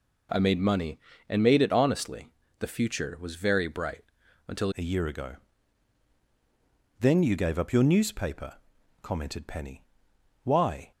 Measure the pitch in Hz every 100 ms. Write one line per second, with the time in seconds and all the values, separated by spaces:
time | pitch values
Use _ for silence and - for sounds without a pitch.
0 | _ _ _ 98 95 90 101 98 80 73
1 | - - _ 107 113 139 135 110 139 -
2 | - - - _ _ _ - - 117 -
3 | 71 76 87 82 101 101 85 82 80 -
4 | _ _ _ _ - 95 98 95 85 92
5 | 80 71 67 65 _ _ _ _ _ _
6 | _ _ _ _ _ _ _ _ _ _
7 | 127 170 156 95 87 80 85 120 135 190
8 | 214 - 85 - 71 - _ _ _ _
9 | - 90 73 - - 85 67 65 _ _
10 | _ _ _ _ 120 151 147 69 - _